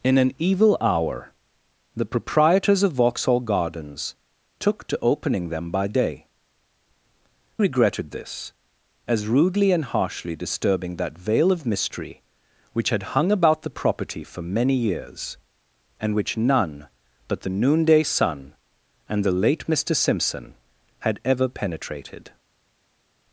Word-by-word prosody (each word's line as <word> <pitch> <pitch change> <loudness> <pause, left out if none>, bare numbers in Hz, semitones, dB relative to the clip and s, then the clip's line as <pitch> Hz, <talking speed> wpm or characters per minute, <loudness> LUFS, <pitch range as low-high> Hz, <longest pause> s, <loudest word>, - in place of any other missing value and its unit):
In 130 +1 +4
an 130 0 +4
evil 195 +5 +4
hour, 80 -1 -1 0.6
the - - -2
proprietors 185 +5 +3
of 200 -5 +3
Vauxhall 125 0 +2
Gardens 80 - -3 0.4
took - - -1
to - - -2
opening 85 -1 0
them 85 +1 -5
by 95 +3 -1
day. 100 - -2 1.3
Regretted - - +1
this, - - -9 0.5
as 110 -3 -1
rudely 185 - +4
and 165 -4 +2
harshly 85 -8 -3
disturbing 90 +2 -2
that 85 -3 -5
veil 110 - +3
of 170 -7 -3
mystery 105 -5 -3 0.5
which 115 - 0
had 105 +1 -3
hung 175 +7 +3
about 165 -6 +4
the - - -4
property - - -3
for 90 - -11
many 115 +10 0
years, 115 -8 -3 0.6
and 105 -1 -2
which 105 +2 -1
none 100 - +1 0.4
but - - -3
the 95 - -5
noonday 155 +10 +4
sun, 75 - -1 0.6
and 105 -1 -1
the 95 - +3
late 110 - +1
Mister 160 0 +1
Simpson, - - 0 0.5
had - - -2
ever 130 0 +2
penetrated. 80 - -8
115 Hz, 130 wpm, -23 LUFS, -, 1.3 s, In